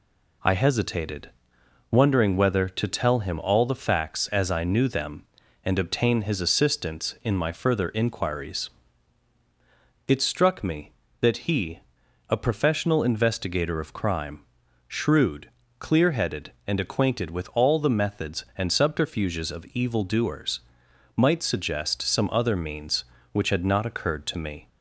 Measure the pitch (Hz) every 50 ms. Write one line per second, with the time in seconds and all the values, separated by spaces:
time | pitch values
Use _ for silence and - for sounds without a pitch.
0 | _ _ _ _ _ _ _ _ - 95 95 92 120 143 131 117 90 - - 87
1 | 80 78 78 71 - - _ _ _ _ _ _ _ _ _ _ _ _ - 120
2 | 139 143 135 127 110 98 92 92 98 98 90 95 92 92 - - - 98 - -
3 | - 123 127 120 98 95 85 80 80 92 101 110 120 120 131 - - - 98 82
4 | 78 78 - - - - 104 101 95 87 87 82 85 87 95 113 131 127 - 80
5 | 73 76 76 - - _ _ _ _ _ _ _ _ 95 95 92 90 85 - -
6 | 123 120 120 117 104 104 104 92 90 82 - - 147 143 - - - 82 80 80
7 | - - - - _ 117 101 92 82 82 85 - - 127 123 101 90 85 - 110
8 | 113 120 - - - 78 73 76 69 78 80 - - - _ _ _ _ _ _
9 | _ _ _ _ _ _ _ _ _ _ _ _ _ _ _ _ _ _ _ _
10 | _ - 139 131 - - - - 180 185 185 - - 90 80 76 76 - _ _
11 | _ _ _ _ - 120 110 - - - 170 131 90 80 82 - _ _ _ _
12 | _ _ _ _ _ - 113 107 - - 107 - - 151 156 - - 165 160 151
13 | 98 123 113 107 117 113 110 - - 92 87 90 85 82 85 80 78 - _ -
14 | - 107 92 80 73 71 73 - - _ _ _ _ _ _ _ _ _ - -
15 | - - 151 156 131 87 73 73 - - _ _ _ _ _ _ - - 160 160
16 | 170 180 143 120 90 78 73 76 73 - _ _ _ - 104 92 95 - - -
17 | 135 131 123 - 92 80 82 87 90 - - 120 123 139 156 160 147 143 117 104
18 | 104 101 - - 80 76 73 - - - _ - 92 87 - - 139 156 151 -
19 | 160 - - 113 101 90 82 82 80 78 80 85 82 - - 123 123 123 113 113
20 | 101 90 110 113 117 92 73 71 - - - - _ _ _ _ _ _ _ _
21 | _ _ _ - 123 139 170 165 - - - 101 - - 78 73 76 - - -
22 | - - - - 107 - - 117 117 120 104 90 80 76 76 76 76 76 - -
23 | - - - - _ _ _ 104 98 - 101 90 87 95 98 101 107 113 - -
24 | - 87 78 73 73 - - 87 80 76 73 78 - _ _ _